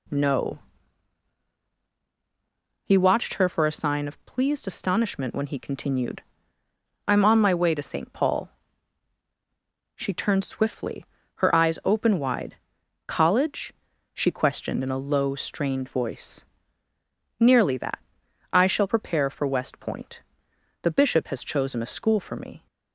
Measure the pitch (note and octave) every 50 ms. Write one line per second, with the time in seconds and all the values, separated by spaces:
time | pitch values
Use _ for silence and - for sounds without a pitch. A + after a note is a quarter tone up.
0 | _ - D3 C#3+ C#3+ C#3+ C#3 G#2+ - - - - - _ _ _ _ _ _ _
1 | _ _ _ _ _ _ _ _ _ _ _ _ _ _ _ _ _ _ _ _
2 | _ _ _ _ _ _ _ _ _ _ _ _ _ _ _ _ _ _ G3 F#3+
3 | F3+ F#3 F#3+ A#3 - - - - F#3+ F3+ - - D#3 D#3 D3+ - - D3 C#3+ D3
4 | D3 D3 - _ _ - _ - C4 C#4 D4 - - F#3+ - - - F#3+ F3+ G#3+
5 | A#3 - - - C3+ B2 - - C#3+ C#3 D3+ B2+ - - C#3 - - C#3 C3+ C3
6 | B2 - - - _ _ _ _ _ _ _ _ _ _ _ _ _ _ _ _
7 | _ - G#3 G#3 G3 G#3+ A3+ A3 G#3+ G3 F3+ E3+ F3 E3+ D#3+ D3 C3+ - - C#3
8 | C3+ - _ - - C3 - - - F3 _ _ _ _ _ _ _ _ _ _
9 | _ _ _ _ _ _ _ _ _ _ _ _ _ _ _ _ _ _ _ -
10 | - - F#3 - - - G3 F#3+ F#3 - - - A3 A3 - - - E2+ - -
11 | - _ _ _ _ _ _ - - - - E3 E3 E3 D#3+ - _ F#3 G#3 G#3+
12 | - A3+ G#3 D#3 C#3 C3 A#2+ - B2 - - _ _ _ _ _ _ _ _ _
13 | _ - - - D#3+ E3 G3 A#3+ D4 D4+ - - - - _ _ _ _ _ _
14 | _ _ _ - - F#3 - - - C#3+ C#3 - - - B2+ B2+ C3 C3 C3 C3+
15 | C#3 C#3 D3 C#3 C#3 C#3 C#3 C#3 - - - - D3 C#3 C3+ C3 C3 - - B2+
16 | B2 G#2+ - - - - - - _ _ _ _ _ _ _ _ _ _ _ _
17 | _ _ _ _ _ _ _ _ A3+ B3 B3+ B3 G3+ D3 C3 B2 - - - _
18 | _ _ _ _ _ _ _ _ _ _ - F3+ F#3 F#3+ - - G3+ F#3+ - A3
19 | - - - D#3 C#3 C3+ - - D3 C3+ C3+ B2+ B2+ - - _ - - - -
20 | - _ - - _ _ _ _ _ _ _ _ _ _ _ _ - E3+ D#3 -
21 | C#4+ - - D#3+ - - C#3+ - - - - D3 C3+ C3+ - A#2 A2+ - - -
22 | - A3 A3 G3+ - - - - - - - D#3+ _ _ _ _ _ _